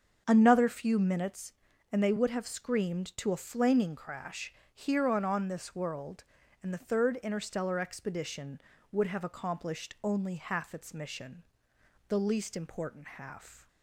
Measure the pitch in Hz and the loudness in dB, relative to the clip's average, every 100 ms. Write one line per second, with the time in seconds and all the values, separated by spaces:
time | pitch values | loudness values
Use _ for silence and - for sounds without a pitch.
0 | _ _ - 226 226 240 240 - 226 220 | _ _ 6 10 10 10 6 0 0 2
1 | 185 180 185 - - _ _ _ _ 208 | 2 0 -4 -8 -18 _ _ _ _ 2
2 | 202 208 240 240 - - - 240 185 175 | 4 4 2 0 -6 -10 0 0 0 -4
3 | 185 - 220 180 - 233 240 262 180 151 | -6 -4 -2 -4 -6 2 4 6 2 -4
4 | - 139 - - - _ _ - - 277 | -12 -12 -12 -12 -12 _ _ -8 -2 2
5 | 269 214 190 202 190 180 - 180 180 151 | 4 2 2 0 0 -4 -8 -4 -4 -4
6 | 143 185 _ _ _ _ 185 180 - 226 | -10 -14 _ _ _ _ -8 -8 -2 2
7 | 247 254 214 208 - 202 185 180 180 - | 2 2 -4 -6 -4 -4 -2 -2 -4 -6
8 | 208 170 151 - 139 156 - _ _ 196 | -6 -4 -6 -8 -10 -12 -18 _ _ -2
9 | 196 196 175 - 185 170 170 160 - - | 0 -2 -6 -6 -6 -4 -6 -8 -10 -6
10 | 208 202 190 175 - 180 - 165 - 156 | -2 -2 -2 -8 -4 -6 -6 -14 -12 -12
11 | 151 - 131 147 _ _ _ _ _ _ | -10 -10 -12 -16 _ _ _ _ _ _
12 | _ 202 202 220 - 180 165 - 156 143 | _ 0 2 0 -2 -8 -8 -6 -8 -8
13 | 147 - 135 - - - _ _ | -18 -16 -16 -16 -20 -20 _ _